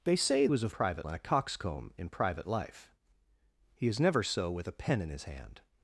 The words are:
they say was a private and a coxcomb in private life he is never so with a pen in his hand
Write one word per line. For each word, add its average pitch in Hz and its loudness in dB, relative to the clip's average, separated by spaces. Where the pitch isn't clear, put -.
they 175 4
say 269 4
was 127 4
a 107 0
private 92 -2
and 78 -4
a - -8
coxcomb 78 -2
in 87 -6
private 87 -2
life - -6
he 120 0
is 110 0
never 156 4
so 92 -2
with 87 -4
a - -6
pen 120 0
in 80 -4
his 71 -8
hand 67 -14